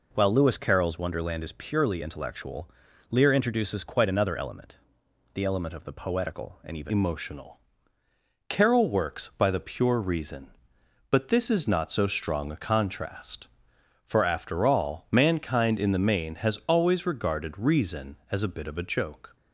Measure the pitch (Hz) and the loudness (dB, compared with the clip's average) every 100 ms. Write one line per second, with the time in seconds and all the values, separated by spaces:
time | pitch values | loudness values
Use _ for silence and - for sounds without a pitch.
0 | _ - 101 117 143 - - 95 87 82 | _ 2 4 6 4 2 2 2 2 -2
1 | 87 85 85 82 80 - - 151 135 87 | -4 -2 -4 -4 -6 -10 -6 -2 0 -2
2 | 73 76 65 - - 67 - _ _ _ | -6 -6 -8 -8 -10 -12 -14 _ _ _
3 | _ 120 143 135 120 113 104 104 - - | _ 2 4 4 2 -2 -2 -4 -2 2
4 | 104 95 101 - 65 50 - - _ _ | 2 2 0 0 -6 -8 -18 -20 _ _
5 | _ _ _ - 98 95 82 80 - 73 | _ _ _ -4 -2 -2 -4 -8 -12 -10
6 | - 90 85 - 57 - - 80 71 104 | -4 -2 -4 -6 -12 -14 -10 -10 0 2
7 | 95 80 - 73 - - _ _ _ _ | 2 -2 -8 -12 -14 -20 _ _ _ _
8 | _ _ _ _ _ - 214 247 196 98 | _ _ _ _ _ 2 4 6 4 0
9 | 76 - - - 98 92 - - 123 120 | -2 -6 -16 0 2 2 -6 0 2 2
10 | 95 85 73 69 67 - _ _ _ _ | 0 -2 -4 -10 -14 -20 _ _ _ _
11 | _ 135 - 233 - 208 127 87 80 - | _ 0 4 0 2 0 2 0 0 0
12 | 101 - - 76 73 78 - 110 101 - | 0 0 -2 -2 -4 -8 0 0 0 -4
13 | - - - - - _ _ _ _ _ | -10 -10 -14 -14 -16 _ _ _ _ _
14 | _ 110 90 82 - 85 120 127 73 78 | _ 2 2 0 -4 0 2 2 0 -6
15 | _ 113 151 165 - 127 117 110 101 98 | _ 4 4 2 0 2 2 2 2 2
16 | 101 98 80 80 110 107 - 170 175 180 | 2 0 -2 -2 -2 -2 0 2 2 0
17 | 180 131 87 78 78 78 120 160 90 73 | -2 -2 -2 -2 -4 -2 0 2 0 -6
18 | 67 73 _ 98 101 80 78 78 90 - | -10 -16 _ -4 -2 -4 -6 -6 -4 -4
19 | 85 73 - _ _ | -4 -10 -20 _ _